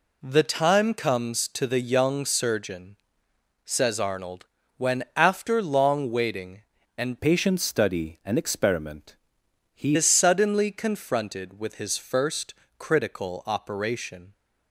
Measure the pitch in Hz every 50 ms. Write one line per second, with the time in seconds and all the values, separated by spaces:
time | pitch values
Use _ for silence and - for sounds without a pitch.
0 | _ _ _ _ - 131 131 151 147 - - - 160 165 190 202 214 226 220 -
1 | - 156 127 123 120 117 117 - - - _ - 139 120 127 127 127 120 123 127
2 | 131 135 139 143 139 - - - 127 120 110 107 101 - 95 90 90 95 101 _
3 | _ _ _ _ _ _ _ _ _ _ _ _ _ - - - 135 120 107 107
4 | 104 98 95 92 92 90 92 92 - _ _ _ _ _ _ _ 127 127 127 127
5 | - _ _ 147 160 180 185 - - - 226 233 202 156 139 135 135 143 143 147
6 | 143 120 113 120 117 113 95 95 92 92 92 101 _ _ _ _ _ _ _ -
7 | 120 127 123 _ - 147 170 175 - 196 190 175 - - - - 107 98 90 85
8 | 80 80 82 _ _ 95 107 151 - - - - - 104 92 82 78 76 76 76
9 | _ - _ _ _ _ _ _ _ _ _ _ _ _ _ _ - 139 147 160
10 | 151 - - - - 180 185 180 208 208 208 208 208 208 202 - - 220 208 -
11 | - - 127 117 107 101 - 95 95 92 98 101 107 107 - - 107 98 - -
12 | - - - 131 135 160 - - - - - _ _ _ _ _ - - 160 147
13 | 117 101 _ - 101 90 90 90 _ 110 107 101 _ - 104 98 104 110 120 -
14 | - - - 90 90 98 98 _ _ _ _ _ _ _